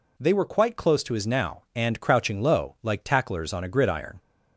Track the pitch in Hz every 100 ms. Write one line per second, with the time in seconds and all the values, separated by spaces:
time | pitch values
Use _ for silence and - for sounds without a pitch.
0 | _ _ 135 196 170 - 233 - 254 247
1 | - 113 101 131 90 - _ 120 117 110
2 | - 127 117 101 127 123 67 _ 110 104
3 | - 135 - 87 78 92 90 120 117 78
4 | - - _ _ _